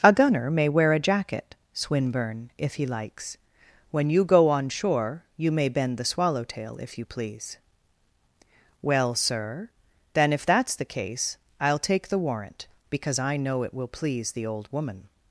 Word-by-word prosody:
"A 205 - +13
gunner 210 - +4
may 155 -1 +3
wear 155 +1 +5
a 155 - +3
jacket, 195 +5 -1 0.2
Swinburne, 120 -5 -2
if 145 -2 -4
he 145 -2 -2
likes: 110 -4 -7 0.5
when 150 -1 +1
you 185 +5 +5
go 175 -3 +8
on 140 -2 +1
shore, 150 - -1
you 165 0 +1
may 150 -3 +2
bend 130 -1 -1
the 125 - -6
swallow 170 -5 +1
tail 115 -1 -10
if - - -11
you 115 - -7
please." 105 +2 -9 1.2
"Well, 135 -4 +2
sir, 120 - -1 0.4
then 150 -1 +5
if 145 - -1
that's 250 +9 +4
the 145 - -5
case, 120 -2 -4 0.2
I'll 145 +1 +3
take 190 +5 0
the 200 - 0
warrant, 125 - -5 0.2
because 145 -2 -1
I 140 +3 -1
know 135 -2 -1
it 120 - -6
will 130 -1 -5
please 125 -5 -4
the 120 -2 -6
old 105 -1 -7
woman." 120 -10 -6
140 Hz, 175 wpm, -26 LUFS, 120-155 Hz, 1.2 s, A